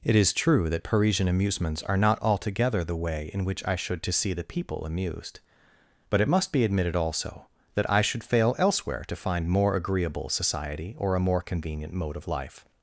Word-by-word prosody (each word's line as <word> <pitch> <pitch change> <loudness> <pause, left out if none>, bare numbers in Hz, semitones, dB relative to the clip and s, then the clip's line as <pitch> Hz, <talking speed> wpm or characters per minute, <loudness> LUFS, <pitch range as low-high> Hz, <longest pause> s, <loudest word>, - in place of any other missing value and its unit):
It 115 - +3
is 105 -4 +6
true 85 - +4
that 85 +1 -2
Parisian 105 -2 +3
amusements 90 -4 0
are 95 - 0
not 105 +2 +4
altogether 105 0 +1
the 85 +1 -4
way 80 -2 -4
in 95 -1 -2
which 95 +1 -4
I 95 - +2
should 90 -1 -4
to - - -2
see 95 +2 +2
the 85 -1 -5
people 175 - -6
amused, 85 +2 -6 0.7
but 100 -1 +3
it 105 - +3
must 185 +2 +2
be 130 -5 +4
admitted 95 -4 +1
also 80 -2 -2 0.3
that 105 0 0
I 100 +1 +6
should 110 +2 0
fail 120 +1 +3
elsewhere 180 - +1
to - - -5
find 85 -2 -3
more 100 +2 +3
agreeable 90 -4 -2
society 75 +8 -2
or 95 -2 0
a - - +1
more 90 -1 +2
convenient 80 -3 -6
mode 80 -5 -5
of - - -11
life. 70 -1 -6
95 Hz, 200 wpm, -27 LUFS, 85-105 Hz, 0.7 s, is